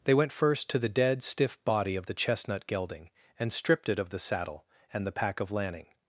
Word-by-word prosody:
They 135 - +5
went 145 +1 +5
first 150 -1 +2
to 135 - +2
the 115 -1 0
dead, 130 +4 +3
stiff 130 0 +2
body 100 -3 +1
of 95 -1 -6
the - - -6
chestnut 100 -1 0
gelding 90 -5 -6 0.3
and 115 -1 -2
stripped 165 -5 +3
it 105 -1 +1
of 100 -3 -3
the 95 - -6
saddle - - -1 0.3
and 105 -2 -4
the 100 - -3
pack 100 -1 -2
of 100 0 -4
Lanning. 95 -5 -4
105 Hz, 225 wpm, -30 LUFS, 95-130 Hz, 0.3 s, They